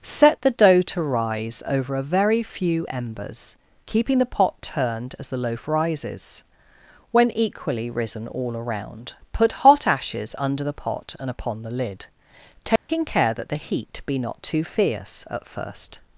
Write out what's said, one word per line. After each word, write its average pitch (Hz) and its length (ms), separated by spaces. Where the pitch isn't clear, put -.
Set - 380
the 269 80
dough 190 320
to - 180
rise 113 680
over 135 280
a 135 60
very 202 400
few 170 480
embers, 113 640
keeping 233 320
the 254 80
pot - 340
turned 120 600
as - 80
the 131 100
loaf 117 300
rises. 156 760
When 240 200
equally 123 600
risen 117 360
all 120 300
around, 113 560
put - 320
hot 285 220
ashes 117 540
under 139 240
the 143 100
pot - 460
and 131 100
upon 113 320
the 113 80
lid, 117 380
taking 320 420
care 120 300
that - 140
the 147 80
heat - 500
be 135 100
not 123 240
too 160 220
fierce 131 680
at - 140
first. - 540